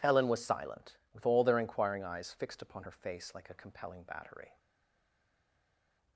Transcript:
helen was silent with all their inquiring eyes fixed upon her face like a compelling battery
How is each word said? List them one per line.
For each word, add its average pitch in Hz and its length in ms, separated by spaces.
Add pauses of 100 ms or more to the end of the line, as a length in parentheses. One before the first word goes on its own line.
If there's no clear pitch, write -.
helen 135 260
was 117 160
silent - 540 (160)
with - 140
all 120 160
their 120 160
inquiring 101 440
eyes 87 300
fixed - 300
upon - 220
her 90 100
face - 420
like 92 160
a 85 40
compelling 90 500
battery - 480 (1600)